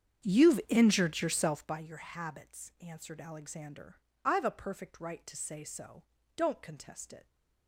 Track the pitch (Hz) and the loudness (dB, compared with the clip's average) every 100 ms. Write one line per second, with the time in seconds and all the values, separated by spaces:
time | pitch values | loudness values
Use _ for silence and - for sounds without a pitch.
0 | _ _ 208 196 339 254 - 226 226 196 | _ _ 2 8 8 8 2 6 8 6
1 | 170 - 165 - 170 151 - 156 160 156 | 2 0 -2 0 0 -2 -6 -10 -10 -14
2 | - 170 165 143 - - - _ 175 160 | -14 -10 -10 -10 -18 -18 -18 _ -16 -16
3 | - 156 165 156 147 160 151 143 71 - | -14 -14 -12 -14 -12 -12 -12 -14 -18 -20
4 | _ _ 262 370 247 - 196 190 175 - | _ _ 2 2 0 -2 -10 -8 -14 -12
5 | 170 170 - - - 151 147 - 104 - | -10 -10 -12 -10 -10 -10 -12 -14 -14 -18
6 | _ _ _ - 330 233 - 147 - - | _ _ _ 0 0 0 -12 -16 -16 -16
7 | - - _ _ _ _ | -16 -18 _ _ _ _